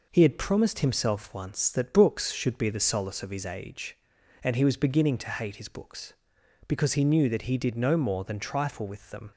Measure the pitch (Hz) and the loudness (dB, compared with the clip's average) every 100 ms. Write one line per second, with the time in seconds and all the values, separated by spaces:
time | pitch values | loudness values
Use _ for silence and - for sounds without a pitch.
0 | _ - 156 - - 202 226 - 139 - | _ 6 6 4 0 2 2 2 0 0
1 | 117 104 - 98 95 - - - 120 202 | -2 -2 -6 -12 -10 -6 -2 -2 2 6
2 | 202 - - - 131 117 110 104 - 107 | 6 4 -8 -2 -4 0 -2 0 -2 0
3 | 98 - 98 98 92 92 - - - - | -4 -8 -8 -8 -8 -10 -12 -12 -14 -16
4 | _ _ _ _ 131 120 139 127 139 147 | _ _ _ _ -2 2 2 2 2 2
5 | 151 123 - - 110 - 107 - - - | 2 0 -6 -6 -8 -10 -14 -14 -16 -18
6 | - _ _ _ _ _ - 147 147 147 | -18 _ _ _ _ _ -6 0 0 2
7 | 143 160 135 110 127 127 123 117 123 165 | 4 4 2 0 -2 -2 -2 0 0 0
8 | 123 95 95 104 - 139 143 - 101 101 | 0 -2 -4 -8 -4 -4 -4 -6 -10 -10
9 | - 107 104 | -14 -14 -14